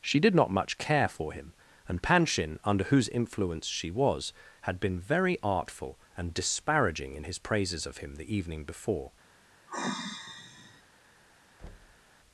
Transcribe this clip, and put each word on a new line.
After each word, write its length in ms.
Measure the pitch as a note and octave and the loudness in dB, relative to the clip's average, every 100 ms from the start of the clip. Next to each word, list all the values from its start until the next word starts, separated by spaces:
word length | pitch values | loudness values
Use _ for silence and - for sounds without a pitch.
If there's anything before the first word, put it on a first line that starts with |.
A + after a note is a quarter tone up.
She 180 | - C#3+ | 2 4
did 140 | G#3 | 6
not 160 | F3 F#2+ | 8 6
much 300 | F#2+ - - | 4 0 -6
care 280 | - D3+ G#2 | 2 4 4
for 240 | - D#2 | 0 -6
him, 220 | D#2 C#2+ - - - - | -6 -12 -20 -20 -20 -6
and 140 | F2+ | -4
Panshin, 560 | - F3 D#3+ - D#2+ D#2 | 6 6 6 2 -2 -2
under 220 | G#2 G2+ | 2 2
whose 240 | F#2 C#3 G#2+ | 6 4 4
influence 580 | B2 A#2 - F#2 D#2+ - | -2 -2 -2 -2 -2 -6
she 240 | - E2 | -6 -4
was, 420 | G2 C3+ D2 - - - - | 0 2 0 -6 -12 -20 -8
had 180 | - F#2 | -6 -2
been 220 | G2+ F2+ | -2 -2
very 360 | F#2+ D#3+ F#3 F3+ | 0 2 2 0
artful 560 | G#2 F#2 - - C2+ - - | 0 0 -2 -8 -10 -12 -16
and 200 | - F2 | -8 -4
disparaging 800 | E2 - - - D3+ G#2+ D#2 C2+ | -2 -2 -2 0 2 2 0 -8
in 80 | C#2 | -10
his 160 | E2 F2 | -10 -10
praises 480 | - A2 F#2 E2 C#2+ | -2 0 0 -4 -8
of 100 | - | -10
him 180 | D2 C#2 | -12 -12
the 180 | - | -4
evening 280 | G#2 E2+ D#2 | -4 -4 -8
before. 480 | D2 - - E2+ C2+ _ - - _ - - - - - - - - - - - - - - _ - _ _ _ _ _ - - - - _ _ _ | -10 -8 -4 -4 -6 _ -20 -20 _ -20 -12 -6 -6 -6 -8 -10 -14 -18 -20 -20 -20 -20 -20 _ -20 _ _ _ _ _ -20 -18 -20 -20 _ _ _